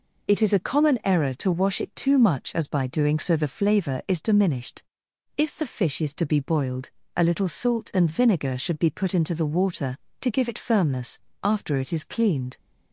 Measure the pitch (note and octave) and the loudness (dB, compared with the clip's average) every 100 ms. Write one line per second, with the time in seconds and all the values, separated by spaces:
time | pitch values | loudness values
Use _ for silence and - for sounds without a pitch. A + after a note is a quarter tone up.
0 | _ _ - G3+ G#3 G3 - C#4+ D4+ C4 | _ _ -2 0 2 0 0 2 2 2
1 | G3+ F3+ C#3 C3 G3 E3+ G3 - - - | 2 2 0 0 -2 0 -2 -2 -6 -4
2 | C4+ C#4 A3 C#3 - F3+ D3+ C#3+ C3 D#3 | 2 4 4 2 -2 -4 -2 -2 -2 0
3 | D3 D3+ - D#3+ D3+ - G3+ G#3+ D#3 C3 | 0 2 0 0 0 0 2 2 0 -6
4 | - F3+ - G#3 G3 B2+ - - _ _ | -2 -2 2 2 2 0 -6 -16 _ _
5 | _ _ _ - D4+ - C#4 - D#3+ - | _ _ _ -4 -4 -4 -8 -2 -2 0
6 | D3+ - D#3 D3+ - D#3+ C3 B2+ - _ | -4 -2 0 0 0 -2 0 -4 -8 _
7 | - - E3+ E3+ F#3+ - A#3+ A#3 - F#3+ | -8 0 0 2 -2 0 -2 -2 -2 0
8 | E3+ D#3+ B3 F3+ C3+ B2+ - D#3 D#3+ - | 0 2 2 2 -2 -4 -4 0 -2 0
9 | F#3+ F3 D#3 D#3+ D3+ D#3+ F#3+ - C3+ C3 | -2 0 0 -2 0 0 -2 -2 -6 -6
10 | - _ C4 C4 A#3+ - - A3 D#3 C3 | -14 _ -2 -2 -2 -6 0 2 2 0
11 | B2 - - _ - G#3+ - C#3 B2+ D#3+ | -6 -10 -16 _ -2 -2 -2 -2 -2 -4
12 | - - A3+ C#3+ B2+ - _ _ _ | -4 -2 0 0 -4 -12 _ _ _